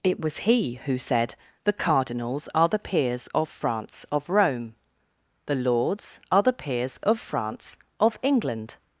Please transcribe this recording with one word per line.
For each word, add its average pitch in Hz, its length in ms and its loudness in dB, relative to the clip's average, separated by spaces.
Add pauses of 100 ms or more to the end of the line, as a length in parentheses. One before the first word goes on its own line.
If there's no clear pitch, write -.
It - 160 0
was 156 300 -2
he 160 360 2
who 131 120 0
said: 120 380 0 (280)
"The 202 100 2
Cardinals 131 800 0
are 165 120 6
the 202 120 0
peers 127 560 0
of 156 140 0
France - 640 -4
of 147 180 -2
Rome; 135 440 0 (720)
the 147 80 -2
lords 127 680 0 (120)
are 190 100 6
the 247 120 2
peers 127 500 -2
of 226 160 2
France - 580 -4 (220)
of 220 240 2
England." 135 540 0 (240)